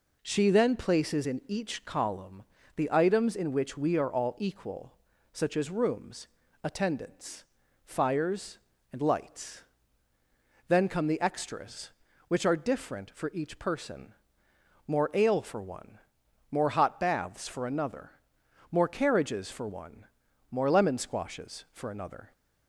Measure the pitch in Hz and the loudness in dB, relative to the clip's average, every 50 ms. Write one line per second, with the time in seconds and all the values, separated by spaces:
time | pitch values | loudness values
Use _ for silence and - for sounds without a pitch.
0 | _ _ _ _ _ - - 208 202 202 185 208 233 247 254 - - - 175 160 | _ _ _ _ _ -2 2 4 6 8 8 8 6 6 2 0 2 4 4 4
1 | 151 - - 151 135 139 127 127 - - 202 226 233 - - - _ - - 156 | 4 2 0 0 0 0 -4 -4 -6 -6 -6 -6 -6 -6 -10 -10 _ -6 -2 0
2 | 120 107 98 95 95 95 95 95 104 _ _ _ _ - _ - 156 - - 160 | 0 0 -2 -6 -10 -14 -16 -18 -18 _ _ _ _ -12 _ -2 -2 2 4 4
3 | 170 185 202 226 233 233 - - 175 151 131 139 139 139 - 143 139 160 175 160 | 6 6 4 4 2 0 -2 -2 -4 0 0 0 -2 -2 -4 -2 0 0 2 2
4 | 143 123 - 127 123 123 - - 208 196 - - - 107 90 - - - _ _ | 0 0 0 0 -2 -2 -2 -2 -4 -4 -4 -6 -10 -10 -10 -10 -12 -16 _ _
5 | _ _ _ _ _ _ _ - 160 147 - 151 147 147 180 220 247 185 120 - | _ _ _ _ _ _ _ -4 -4 -2 0 -2 -4 -2 -2 0 0 0 0 -4
6 | - 92 107 - - _ _ _ _ _ _ _ - 156 - - 196 185 151 117 | -10 -16 -16 -18 -18 _ _ _ _ _ _ _ -8 -8 -4 -2 -2 -2 -2 -4
7 | 107 - - _ - - - - - _ _ _ _ _ _ _ _ - - - | -8 -14 -16 _ -16 -16 -16 -16 -20 _ _ _ _ _ _ _ _ -8 0 0
8 | 143 127 135 143 156 180 202 196 - - - _ _ _ _ _ _ _ - 123 | 2 2 2 0 0 -2 -4 -6 -8 -14 -18 _ _ _ _ _ _ _ -6 0
9 | 143 156 127 85 69 - - - - - - - - _ _ _ _ _ _ _ | 2 2 2 2 0 -12 -16 -16 -14 -14 -16 -18 -20 _ _ _ _ _ _ _
10 | _ _ _ _ _ _ _ _ _ _ _ _ _ - 170 180 196 185 - 180 | _ _ _ _ _ _ _ _ _ _ _ _ _ 2 4 4 4 2 0 0
11 | 156 151 156 156 170 185 - - - - - - - - - - - - _ _ | 0 0 0 2 0 -2 -2 -4 -10 -10 -10 -12 -12 -14 -14 -16 -16 -18 _ _
12 | _ _ _ _ _ _ 170 170 - 185 170 156 147 233 269 - - - 131 98 | _ _ _ _ _ _ 0 2 4 2 2 2 2 0 0 0 -2 -10 -10 -10
13 | 98 - - - - 151 - 180 151 - - _ - 190 165 - - - 82 71 | -10 -12 -10 -8 -8 -6 -4 -6 -8 -8 -10 _ -4 -4 -4 -4 -6 -14 -14 -14
14 | 64 - - _ _ _ _ _ _ _ _ _ _ _ _ _ _ - 151 147 | -16 -18 -20 _ _ _ _ _ _ _ _ _ _ _ _ _ _ -2 2 2
15 | 147 - - 196 214 226 208 160 - - - 110 98 95 90 - - - 104 - | 2 2 4 4 4 4 4 2 0 -4 -10 -10 -8 -10 -12 -14 -14 -20 -20 -20
16 | _ _ _ _ _ _ _ _ _ _ 139 147 151 147 143 160 147 131 - - | _ _ _ _ _ _ _ _ _ _ 0 2 2 4 4 4 4 4 4 0
17 | 180 180 170 117 90 92 - - - - - 135 123 123 135 156 156 131 - - | 0 0 0 0 -2 -6 -8 -12 -14 -10 -6 -6 -4 -4 -2 -2 -4 -4 -6 -12
18 | - - _ _ _ _ _ _ _ _ _ _ - _ - 175 170 170 - - | -18 -20 _ _ _ _ _ _ _ _ _ _ -14 _ 2 2 2 2 2 0
19 | 269 285 254 185 147 - 127 98 95 - - - 123 107 92 90 85 85 - - | 2 4 4 4 2 2 -2 -6 -6 -8 -8 -8 -8 -8 -8 -10 -12 -14 -18 -20
20 | 101 _ _ _ _ _ _ _ _ _ 123 127 135 139 156 190 202 165 131 117 | -20 _ _ _ _ _ _ _ _ _ -2 0 2 6 6 6 6 4 2 -2
21 | - - - 104 85 - - - 110 - - - - _ _ - - 113 101 101 | -4 -4 -4 -4 -4 -6 -10 -14 -14 -14 -16 -18 -18 _ _ -10 -10 -8 -8 -8
22 | 95 87 - - - - _ _ _ _ _ _ _ | -10 -10 -12 -16 -18 -20 _ _ _ _ _ _ _